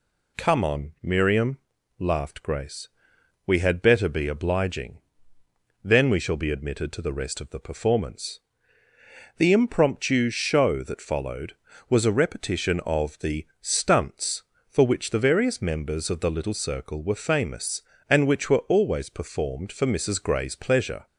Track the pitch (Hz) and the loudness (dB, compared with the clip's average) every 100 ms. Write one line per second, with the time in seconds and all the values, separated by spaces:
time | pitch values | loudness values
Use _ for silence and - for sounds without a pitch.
0 | _ _ _ - - 151 80 73 76 - | _ _ _ -4 0 2 2 -2 -6 -10
1 | 85 92 95 107 117 135 _ _ _ _ | -2 2 4 4 0 -4 _ _ _ _
2 | 90 80 71 - - 73 73 - - _ | -2 -2 -2 -10 -4 -4 -6 -14 -16 _
3 | _ _ _ _ - 90 92 87 113 120 | _ _ _ _ 0 2 4 4 4 4
4 | 92 76 73 73 87 92 95 78 62 - | 2 -2 -4 -2 0 0 0 -4 -12 -16
5 | _ _ - - _ _ _ _ 95 117 | _ _ -20 -20 _ _ _ _ 4 4
6 | 139 92 - 78 76 71 71 71 73 - | 6 2 0 -2 -2 -2 -6 -6 -8 -6
7 | 80 69 67 - 71 - - 78 110 117 | -6 -4 -6 -8 -10 -12 -12 -2 0 0
8 | 69 - - - _ _ _ _ _ _ | -2 -10 -14 -14 _ _ _ _ _ _
9 | - - - _ 170 202 233 - 147 - | -20 -20 -20 _ 4 4 2 4 2 2
10 | - 131 120 - - 151 123 69 65 - | 0 0 0 -2 0 2 2 0 -6 -10
11 | - 73 65 62 78 - _ - _ 123 | -4 -4 -4 -8 -12 -14 _ -20 _ 4
12 | 110 104 165 - - 87 - 87 - 78 | 4 2 0 -2 -6 -2 0 -2 0 -2
13 | 76 - 80 76 - _ - - - 156 | -2 -4 -4 -4 -8 _ -4 -2 2 2
14 | 69 _ - - _ _ _ - 127 - | 2 _ -8 -8 _ _ _ 2 4 2
15 | - 110 131 175 247 - 90 78 73 78 | -2 0 2 2 0 -2 -2 -2 -4 -6
16 | - 85 85 80 107 107 - 67 - 76 | -4 -2 -2 -2 -4 -6 -6 -6 -6 -6
17 | 80 104 - 156 90 58 - - _ _ | -4 -4 0 0 0 -6 -8 -10 _ _
18 | _ 143 143 139 - 135 - 185 170 78 | _ 4 4 0 2 0 4 2 2 -2
19 | 67 - 82 - 73 65 95 - 135 92 | -4 -10 -8 -4 -4 -4 -10 -2 0 0
20 | - 101 - 69 67 - - 131 - 57 | -2 -4 0 -2 -2 -8 0 0 0 -10
21 | - | -12